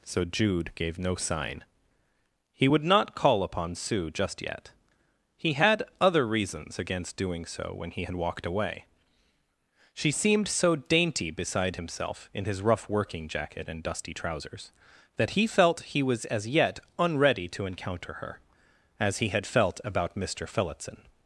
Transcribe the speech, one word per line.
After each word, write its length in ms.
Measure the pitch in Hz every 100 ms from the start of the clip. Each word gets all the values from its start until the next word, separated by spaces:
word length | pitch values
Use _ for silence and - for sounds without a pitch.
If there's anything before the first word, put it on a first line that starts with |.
So 220 | - -
Jude 460 | 87 - 107 90 80
gave 220 | - 82 80
no 180 | 92
sign. 480 | 90 - 80 67 76 - _ _ _ _ _ _ _ _
He 140 | _
would 180 | 135 151
not 320 | 156 202 -
call 280 | - 147 110
upon 320 | 90 - 85
Sue 360 | 87 - 110 82
just 300 | - 95 -
yet. 300 | - - - _ _ _ _ _ _ _
He 160 | 165
had 300 | 135 208 214 - _
other 260 | 185 160 113
reasons 520 | 110 95 78 - -
against 380 | 87 90 85 -
doing 280 | 95 85
so 280 | 82 - 82
when 160 | 92 87
he 140 | -
had 100 | 85
walked 300 | 90 85 -
away. 400 | 87 92 95 - _ _ _ _ _ _ _ _ _ _ _
She 180 | - 156
seemed 360 | - 214 214 202
so 280 | - 175
dainty 560 | 160 - 165 170 - 82
beside 460 | 80 87 104 92
himself 540 | 87 85 - 87 - -
in 120 | 107
his 160 | 101 95
rough 280 | 104 110 -
working 400 | 104 101 85 78
jacket 400 | 76 80 87 85
and 140 | 82
dusty 300 | 82 82 -
trousers 580 | 82 87 78 - - - _ - - _ -
that 140 | 113
he 160 | 190 220
felt 340 | - 170 160
he 220 | - 147
was 220 | 135 117 -
as 200 | 113 110
yet 320 | 151 117 - _ -
unready 500 | 175 147 139 117 87
to 160 | -
encounter 500 | 95 90 - 90 -
her, 260 | - - - _ _ _ _ _ _
as 200 | 104 -
he 100 | 113
had 180 | 104 98
felt 340 | 127 95 -
about 340 | - 95 85 -
Mister 300 | 92 - 82
Phillotson. 600 | - 85 - - - - _